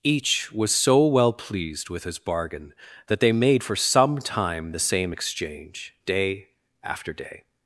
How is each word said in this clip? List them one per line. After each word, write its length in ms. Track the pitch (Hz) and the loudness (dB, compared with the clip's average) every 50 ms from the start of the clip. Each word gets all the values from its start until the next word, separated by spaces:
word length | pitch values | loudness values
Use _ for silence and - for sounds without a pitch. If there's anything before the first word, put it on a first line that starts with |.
| - | 0
Each 480 | 143 151 143 - - - - - - | 0 0 0 0 -2 -2 -2 -4 -6
was 200 | - 107 110 104 | -2 -2 0 0
so 340 | - - - 135 131 139 151 | 2 2 4 6 6 6 6
well 260 | 156 139 127 120 120 | 6 6 6 4 4
pleased 580 | 113 - - - 104 95 85 80 76 - - - | 2 -2 -10 -6 -6 -4 -4 -6 -8 -10 -10 -8
with 160 | 87 82 - | -8 -8 -8
his 120 | 90 82 | -8 -10
bargain 560 | - _ 98 85 85 82 80 80 76 76 71 _ _ - - - - _ | -6 _ -4 -2 -2 -4 -6 -8 -12 -14 -16 _ _ -20 -20 -20 -20 _
that 120 | - 107 - | -2 0 4
they 120 | 123 113 | 4 4
made 320 | 113 113 120 135 139 123 | 4 4 4 4 4 2
for 140 | - - 104 | 2 -2 -4
some 420 | - - - - 135 131 143 147 139 | -2 0 4 6 6 6 6 2 -2
time 540 | - - - 113 98 87 82 82 80 82 | -4 -4 -2 -2 -2 -2 -2 -4 -6 -8
the 80 | 80 82 | -4 -4
same 340 | - - 101 92 92 90 | -2 0 0 0 0 -2
exchange 840 | 85 - - - - - 87 78 76 73 73 80 - - - - _ _ _ | -4 -6 -8 -8 -6 -6 -8 -8 -8 -12 -16 -16 -16 -16 -16 -16 _ _ _
day 440 | - 92 98 98 95 95 101 98 _ _ _ _ _ _ _ | -2 0 0 0 0 -2 -6 -10 _ _ _ _ _ _ _
after 320 | - - - - - - 78 | -10 -10 -8 -8 -8 -12 -12
day. 320 | - 67 - - - _ _ _ _ _ | -10 -12 -14 -14 -18 _ _ _ _ _